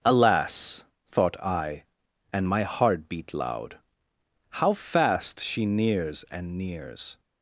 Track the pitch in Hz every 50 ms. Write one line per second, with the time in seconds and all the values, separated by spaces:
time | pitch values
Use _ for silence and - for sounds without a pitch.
0 | _ 123 127 123 117 110 95 80 69 - - - - - - - - _ _ _
1 | _ _ - - 95 87 - - - 95 92 85 78 76 73 76 _ _ _ _
2 | _ _ _ _ _ _ - 98 95 90 98 107 104 - - - 127 113 95 80
3 | 78 _ 87 82 80 - - 73 62 62 58 57 57 64 - - _ _ _ _
4 | _ _ _ _ _ _ _ _ _ _ - - 160 190 208 - - - - 170
5 | 156 120 95 - - - - - - - - 120 110 104 104 107 110 113 107 95
6 | 82 78 73 - - _ - 87 90 87 87 90 95 92 87 82 69 64 58 -
7 | - - - _ _ _ _ _